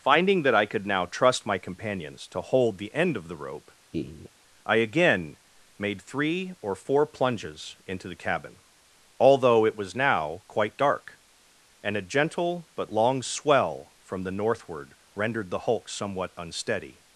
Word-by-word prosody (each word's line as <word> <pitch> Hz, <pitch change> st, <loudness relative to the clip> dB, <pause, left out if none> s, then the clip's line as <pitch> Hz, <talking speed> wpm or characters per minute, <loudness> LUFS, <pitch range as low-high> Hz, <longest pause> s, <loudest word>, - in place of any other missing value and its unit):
Finding 180 Hz, +4 st, +6 dB
that 140 Hz, -, +4 dB
I 105 Hz, -, +6 dB
could 100 Hz, -1 st, -5 dB
now 95 Hz, -3 st, +1 dB
trust 125 Hz, +7 st, +3 dB
my 100 Hz, -2 st, 0 dB
companions 90 Hz, -, -9 dB
to -, -, -6 dB
hold 120 Hz, -7 st, +2 dB
the 105 Hz, +1 st, -9 dB
end 165 Hz, +2 st, +1 dB
of 85 Hz, -6 st, -9 dB
the 90 Hz, -, -10 dB
rope, 75 Hz, -, -12 dB, 1.0 s
I 105 Hz, -, +3 dB
again 115 Hz, -, +3 dB, 0.4 s
made 100 Hz, -2 st, -3 dB
three 170 Hz, -, -3 dB
or 95 Hz, -, -3 dB
four 140 Hz, +7 st, +2 dB
plunges 120 Hz, -, -4 dB
into 95 Hz, +1 st, -9 dB
the 85 Hz, -, -12 dB
cabin, -, -, -5 dB, 0.6 s
although 125 Hz, -5 st, +7 dB
it -, -, +1 dB
was 95 Hz, -3 st, -8 dB
now -, -, +1 dB
quite -, -, -2 dB
dark, -, -, 0 dB, 0.6 s
and 105 Hz, 0 st, -2 dB
a 105 Hz, -, -2 dB
gentle 165 Hz, -, -1 dB
but -, -, -6 dB
long 120 Hz, +5 st, +3 dB
swell -, -, +1 dB
from 95 Hz, -1 st, -8 dB
the 95 Hz, -, -5 dB
northward 110 Hz, +4 st, -4 dB, 0.2 s
rendered 110 Hz, -1 st, -3 dB
the -, -, -6 dB
hulk -, -, -1 dB
somewhat 95 Hz, -3 st, -6 dB
unsteady. 85 Hz, -1 st, -6 dB
110 Hz, 155 wpm, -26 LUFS, 95-135 Hz, 1.0 s, although